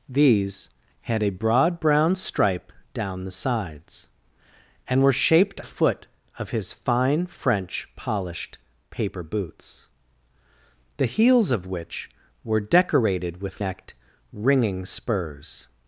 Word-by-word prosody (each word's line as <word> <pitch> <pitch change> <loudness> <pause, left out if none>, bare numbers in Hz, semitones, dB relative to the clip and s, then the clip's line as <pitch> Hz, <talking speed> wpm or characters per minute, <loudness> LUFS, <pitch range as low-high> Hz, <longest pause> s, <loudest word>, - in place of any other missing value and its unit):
These 115 -8 +2 0.3
had 110 -2 -1
a 105 - +2
broad 120 - +2
brown 155 +3 +4
stripe 100 - 0 0.2
down 95 -2 -4
the 95 - -7
sides, 90 - -4 0.8
and 130 +1 +3
were 135 0 +6
shaped 175 +9 +4
foot - - -1 0.3
of - - -6
his 110 -6 -2
fine 130 +8 +1
French 100 - -2
polished 90 -6 -5 0.3
paper 90 - -4
boots, 95 +1 -7 1.1
the 135 - +2
heels 225 - +4
of 95 -7 -1
which 90 -3 -7 0.3
were 110 -1 +1
decorated 100 - +2
with 100 +1 -6
necked, 95 -2 -6 0.4
ringing 110 -5 +1
spurs. 85 - -3
110 Hz, 115 wpm, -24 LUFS, 95-135 Hz, 1.1 s, were